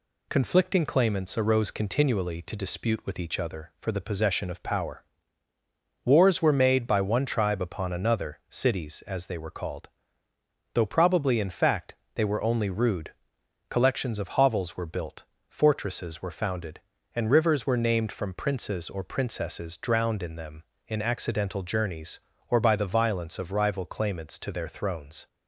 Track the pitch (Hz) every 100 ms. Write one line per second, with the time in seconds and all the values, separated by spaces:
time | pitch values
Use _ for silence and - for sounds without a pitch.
0 | _ _ _ - 123 180 - 180 156 135
1 | 117 101 92 - 107 110 107 - 104 -
2 | 147 107 90 82 - 101 95 - 117 110
3 | - 92 85 - 85 80 78 _ - 101
4 | - 98 104 - 92 87 - 101 82 67
5 | _ _ _ _ _ _ _ _ _ _
6 | - 147 190 175 156 139 131 131 120 101
7 | 98 120 139 - 104 101 90 - 92 90
8 | 107 110 78 - _ - 127 98 76 -
9 | - 95 - 85 78 - 87 71 - _
10 | _ _ _ _ _ _ _ - 110 -
11 | 175 175 139 117 98 - 156 98 - -
12 | _ - 107 101 113 117 104 92 120 92
13 | 78 _ _ _ _ _ _ 123 131 -
14 | 123 104 95 - 135 110 87 - 85 92
15 | 78 - _ _ _ - 151 - 98 -
16 | 85 80 90 - 101 92 80 78 _ _
17 | _ - 110 147 160 147 - 123 117 117
18 | 110 - 98 90 143 135 - 92 - 98
19 | 92 - 127 - 82 - 85 - - 113
20 | 113 107 87 80 80 78 _ _ _ 107
21 | 107 120 - 107 101 101 90 110 104 82
22 | 80 - _ _ _ 120 110 104 98 110
23 | 113 95 85 - 85 101 104 98 90 -
24 | 107 87 80 - - 87 82 - 101 85
25 | 73 - - _